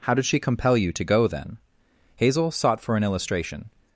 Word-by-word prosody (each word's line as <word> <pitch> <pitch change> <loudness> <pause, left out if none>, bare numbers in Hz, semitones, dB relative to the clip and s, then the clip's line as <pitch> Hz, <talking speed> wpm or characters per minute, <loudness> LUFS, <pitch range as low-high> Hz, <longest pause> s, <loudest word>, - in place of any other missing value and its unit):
'How 125 - 0
did 135 +1 +1
she 150 +3 +2
compel 125 -2 +1
you 95 -6 0
to - - -5
go, 110 +2 +3
then?' 75 -9 -10 0.6
Hazel 160 +8 +1
sought 115 -7 0
for 115 - -2
an 105 - +1
illustration. 90 -4 -4
115 Hz, 195 wpm, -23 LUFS, 105-130 Hz, 0.6 s, go